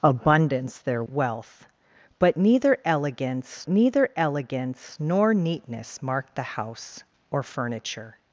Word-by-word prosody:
Abundance 140 -1 +3
there 120 -4 -2
wealth; 125 -5 -4 0.5
but 175 -3 +4
neither 255 +8 +5
elegance 135 -5 -2
neither 255 +8 +4
elegance 135 -5 -3
nor 195 +8 +3
neatness 140 - -4
marked 135 0 -4
the 140 -3 -6
house 110 0 -9 0.3
or 140 - 0
furniture. 115 -3 -7
140 Hz, 110 wpm, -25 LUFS, 125-165 Hz, 0.5 s, neither